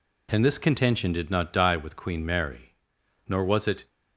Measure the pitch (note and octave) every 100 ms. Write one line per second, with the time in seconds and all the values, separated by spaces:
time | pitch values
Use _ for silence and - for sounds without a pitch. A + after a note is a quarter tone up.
0 | _ _ - G#2+ C3 - E3 C3+ B2 A2+
1 | F#2 E2+ E2 F#2 E2+ G2 F2+ E2+ D#2 -
2 | - E2+ D#2+ F2 D2+ A#1+ - _ _ _
3 | _ _ - F#2+ F#2 G#2+ G#2+ F#2+ - _
4 | _